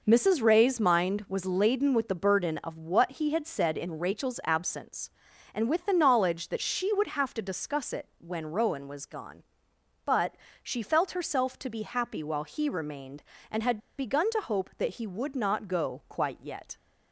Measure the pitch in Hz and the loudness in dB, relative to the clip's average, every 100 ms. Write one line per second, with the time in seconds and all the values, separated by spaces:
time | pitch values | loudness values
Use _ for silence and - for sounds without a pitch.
0 | - 240 392 330 220 220 247 254 196 170 | 6 6 6 4 6 6 6 4 4 4
1 | 180 202 202 190 185 185 214 247 285 247 | 4 -2 -2 -4 -2 2 2 2 2 2
2 | 220 180 202 202 175 156 - 160 160 190 | 0 0 2 2 2 -2 -6 -10 0 2
3 | 254 - 294 320 294 - 170 160 180 156 | 2 0 0 0 -4 0 0 0 -4 -2
4 | 180 214 262 233 - 160 180 147 - - | -2 -2 -4 -4 0 0 -2 -8 -12 -14
5 | - _ _ - - - 233 330 - 359 | -14 _ _ -20 -10 -4 0 0 2 4
6 | 294 240 185 170 - - - - 381 392 | 6 6 4 0 -4 -4 -4 -2 0 0
7 | 415 - 269 - 196 185 - 294 - 151 | 0 -2 -4 -4 -6 -8 -4 -4 -2 -6
8 | - _ 165 170 156 170 226 139 139 143 | -8 _ -8 -6 -4 0 0 -2 -6 -12
9 | - 147 92 80 _ _ _ _ _ _ | -10 -12 -12 -16 _ _ _ _ _ _
10 | - 226 175 _ - - - 247 214 311 | 0 2 2 _ -20 -18 -8 -6 2 2
11 | 381 359 - 269 254 - 254 220 208 247 | 2 -2 -2 0 -2 -4 -8 -6 -4 -4
12 | 240 - 151 151 156 - 302 185 151 143 | -4 -6 -4 -4 -4 -2 -2 -2 -4 -8
13 | 131 147 _ - - 220 226 214 _ - | -12 -14 _ -20 -6 -2 0 -2 _ -8
14 | 240 269 415 440 - 202 190 _ 196 - | -2 0 2 -2 -2 -2 -4 _ -4 -2
15 | 220 185 277 277 202 208 196 180 139 127 | -6 -4 -4 -2 -2 -2 -2 -2 -2 -6
16 | _ - 143 - 135 113 - - _ _ | _ -4 -4 -4 -10 -12 -12 -20 _ _
17 | _ | _